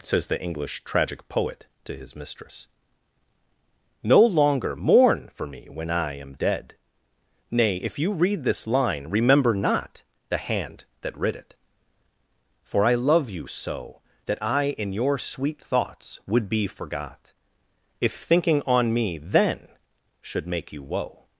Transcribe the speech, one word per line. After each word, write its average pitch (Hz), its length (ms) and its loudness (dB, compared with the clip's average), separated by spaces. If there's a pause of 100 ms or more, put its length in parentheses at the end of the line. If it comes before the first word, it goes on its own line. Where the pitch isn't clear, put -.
Says - 240 0
the - 140 -2
English 76 420 -6
tragic - 460 -2
poet - 380 -4 (180)
to 76 100 -8
his 67 200 -14
mistress: - 520 -14 (1300)
No 123 180 6
longer 147 560 4
mourn 127 560 4
for - 140 -6
me 67 240 -12
when 80 220 -6
I 78 260 -2
am 69 160 -12
dead... 82 400 -2 (800)
Nay, 110 240 2
if 113 220 -4
you 180 140 0
read 175 320 0
this 113 200 0
line, 110 420 0
remember 120 460 4
not 98 500 -2 (260)
The 85 80 -2
hand 90 480 -6 (160)
that - 140 -6
writ 101 200 -2
it; - 200 -18 (1080)
for 101 200 2
I 120 120 4
love 135 340 2
you 82 180 -8
so, - 540 -8 (280)
That 107 100 -2
I 139 380 -2
in 101 160 -4
your 131 260 0
sweet - 440 -4
thoughts - 640 -2
would 101 240 0
be 107 160 0
forgot, 73 680 -8 (680)
If 120 100 0
thinking 165 540 2
on 123 260 2
me 113 240 0
then 101 520 0 (520)
should 85 260 -4
make 87 280 -4
you 71 80 -8
woe. 80 460 -6 (120)